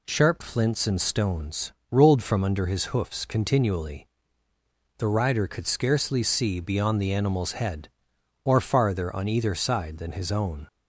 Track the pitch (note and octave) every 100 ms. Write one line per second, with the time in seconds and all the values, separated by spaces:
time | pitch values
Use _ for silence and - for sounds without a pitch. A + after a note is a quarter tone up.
0 | - - D3+ E3 - A#2 A2+ A2+ A2 F#2+
1 | - - G2+ E2+ D2+ - - _ _ B2
2 | D3+ C#3 - G2+ G2 G2 F2+ F#2+ - B2+
3 | - - - A2+ G#2+ C#3 A#2 F2+ D#2 C#2+
4 | - _ _ _ _ _ _ _ _ -
5 | A2 G#2+ B2+ A#2 F#2+ - F2 - B2 C#3+
6 | - C3 A2 - A2+ F2+ F2 G2 G#2 G#2+
7 | G2 G2 G2+ F#2 F2 - A2+ D#2 - _
8 | _ _ _ _ C3+ C3 - C3 G#2+ F#2
9 | F2+ G2 G2+ A2+ A2 F2+ - A#2 D#2+ D#2+
10 | E2 F2 F2 G#2 G2+ D2+ D2 _